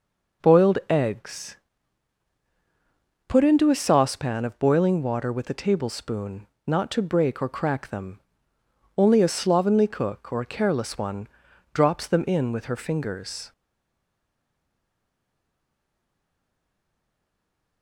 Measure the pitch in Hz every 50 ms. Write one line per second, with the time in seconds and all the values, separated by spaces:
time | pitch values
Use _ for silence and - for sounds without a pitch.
0 | _ _ _ _ _ _ _ _ - 160 160 170 190 196 185 - - - 160 151
1 | 131 113 104 117 - - - - - - - _ _ _ _ _ _ _ _ _
2 | _ _ _ _ _ _ _ _ _ _ _ _ _ _ _ _ _ _ _ _
3 | _ _ _ _ _ _ - 262 269 302 302 294 302 302 277 - - - 165 139
4 | 135 131 - - - 127 113 113 117 120 - _ 135 139 143 165 185 185 185 170
5 | 135 123 117 117 117 123 120 123 120 - - - - 202 202 170 135 117 - -
6 | - - 117 104 101 104 95 98 104 _ _ _ _ - 156 175 - - - 240
7 | 202 160 - 170 160 135 120 - 139 127 - - - 151 139 127 - - - 101
8 | 95 95 95 - _ _ _ _ _ _ _ _ _ _ _ _ _ _ _ -
9 | 196 214 233 220 185 170 - - - 185 175 175 185 202 214 214 214 208 - -
10 | 123 101 101 _ - - 123 120 120 _ - - 160 202 165 123 110 - - -
11 | 104 98 98 101 107 - _ _ _ _ _ _ _ _ _ - 151 151 175 -
12 | - - - 165 175 - 185 165 131 120 117 113 - - 123 - - - 160 156
13 | 135 110 95 92 95 - - - - - _ _ _ _ _ _ _ _ _ _
14 | _ _ _ _ _ _ _ _ _ _ _ _ _ _ _ _ _ _ _ _
15 | _ _ _ _ _ _ _ _ _ _ _ _ _ _ _ _ _ _ _ _
16 | _ _ _ _ _ _ _ _ _ _ _ _ _ _ _ _ _ _ _ _
17 | _ _ _ _ _ _ _ _ _ _ _ _ _ _ _ _